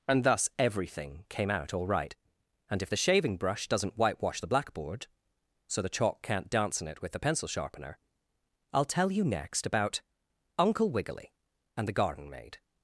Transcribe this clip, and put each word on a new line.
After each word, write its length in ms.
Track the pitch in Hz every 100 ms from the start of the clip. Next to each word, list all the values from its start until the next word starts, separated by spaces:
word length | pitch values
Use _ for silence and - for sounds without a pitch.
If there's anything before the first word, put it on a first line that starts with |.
| -
And 160 | 135
thus 260 | 127 113 - -
everything 640 | 123 104 87 - 71 78 -
came 220 | - 101
out 220 | 98 73
all 140 | 92 90
right, 280 | 95 71 - _ _ _ _ _
and 120 | 98
if 80 | 95
the 60 |
shaving 420 | 104 - 190 156 92
brush 300 | 92 101 -
doesn't 300 | 107 95 -
whitewash 440 | 110 - 92 -
the 60 | 85
blackboard, 600 | 131 - - 73 104 - _ _ _ _ _ _
so 140 | -
the 80 | 92
chalk 320 | - 110 -
can't 280 | - 101 -
dance 320 | 113 104 -
in 60 | 78
it 140 | 76
with 100 | 90
the 80 | 90
pencil 280 | 143 160 80
sharpener, 500 | - 71 - 67 - _ _ _ _ _ _ _
I'll 120 | 139
tell 260 | 147 - 190
you 120 | 190
next 420 | 175 87 78 -
about 360 | - 110 104 - _ _ _ _ _ -
Uncle 320 | 190 220 220
Wiggily 420 | 117 - - - _ _ _ _ -
and 120 | 113
the 40 |
garden 380 | 104 95 71 71
maid. 280 | 64 57 - _ _